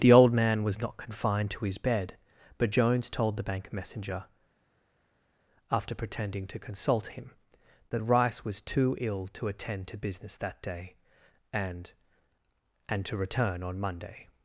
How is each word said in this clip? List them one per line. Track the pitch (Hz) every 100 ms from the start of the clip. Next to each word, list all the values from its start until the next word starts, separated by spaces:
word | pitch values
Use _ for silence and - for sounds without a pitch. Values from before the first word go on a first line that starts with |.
The | 120
old | 123 123
man | 117 113 110
was | 104 101
not | 117 -
confined | - 107 113 101 104
to | -
his | 104 92
bed, | 127 113 92 - _ _ - -
but | 113
Jones | 123 117 123 -
told | - 110
the | 107
bank | 101 95 -
messenger, | 101 - 110 98 92 - _ _ _ _ _ _ _ _ _ _ _ _ _ _
after | 107 -
pretending | 110 104 - 104 98 95
to | 107
consult | - 101 - 117 -
him, | - - - _ _ _ _ _
that | 113
Rice | 110 123 123 -
was | 110 98
too | - 143 127 -
ill | 120 98 95
to | - 110
attend | 98 - 101 92
to | 101
business | 107 92 98 -
that | 98 -
day | - 87 92 _ _ _ _ _ _
and | 113 95 90 90 _ _ _ _ _ _ _ _ _ -
and | 104 92
to | 101
return | 95 - 110 87
on | 90 92
Monday. | 101 87 95 - - _